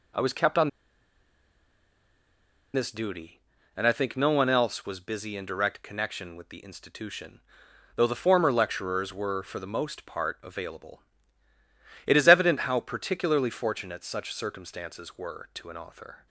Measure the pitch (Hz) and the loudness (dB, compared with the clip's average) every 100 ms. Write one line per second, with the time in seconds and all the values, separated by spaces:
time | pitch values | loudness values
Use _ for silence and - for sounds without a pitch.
0 | _ - 127 - 170 - 143 _ _ _ | _ -2 -2 2 4 4 2 _ _ _
1 | _ _ _ _ _ _ _ _ _ _ | _ _ _ _ _ _ _ _ _ _
2 | _ _ _ _ _ _ _ 135 120 107 | _ _ _ _ _ _ _ -4 -4 -6
3 | 110 85 82 _ _ _ _ - 117 117 | -6 -6 -12 _ _ _ _ 0 2 2
4 | 131 131 143 151 127 127 117 - - 95 | -2 2 2 4 4 4 2 -2 -8 -8
5 | 92 107 107 101 95 92 101 - - 104 | -6 -6 -6 -8 -6 0 -2 -2 -12 -6
6 | 107 - 90 85 - - 98 - 92 - | -6 -6 -12 -12 -14 -16 -14 -16 -16 -12
7 | 107 - 82 - _ - - - _ - | -10 -10 -14 -18 _ -20 -20 -20 _ 2
8 | 120 120 180 185 160 120 107 - 95 92 | 2 4 6 6 6 4 2 0 -2 -2
9 | 95 95 101 98 95 104 95 113 147 - | -2 -4 -4 -4 -6 -8 -4 -4 -4 -8
10 | - 87 80 - 80 - 87 80 - - | -10 -4 -4 -4 -10 -8 -8 -10 -16 -20
11 | _ _ _ _ _ _ _ _ - - | _ _ _ _ _ _ _ _ -20 -8
12 | - 147 165 170 175 143 139 127 - - | 4 6 10 8 6 2 0 -2 -2 -8
13 | - 185 165 151 123 - 113 107 95 87 | -4 -2 2 2 0 -2 -2 -2 -8 -10
14 | - 107 - - 110 98 87 90 85 - | -8 -8 -8 -6 -6 -8 -12 -10 -10 -10
15 | 85 - 87 78 - - 85 82 82 - | -16 -10 -10 -10 -14 -14 -12 -12 -14 -16
16 | - - _ | -18 -18 _